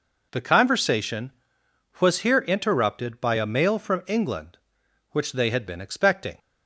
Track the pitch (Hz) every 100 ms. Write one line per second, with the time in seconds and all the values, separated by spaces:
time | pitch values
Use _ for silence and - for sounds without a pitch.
0 | _ _ _ 127 - 170 247 262 - 113
1 | - 110 127 _ _ _ _ _ _ -
2 | 185 175 226 262 262 196 220 151 107 -
3 | 120 113 120 113 107 120 180 214 - 185
4 | - 220 170 87 76 _ _ _ _ _
5 | _ 151 - 127 117 110 98 87 98 -
6 | 196 190 92 - _ _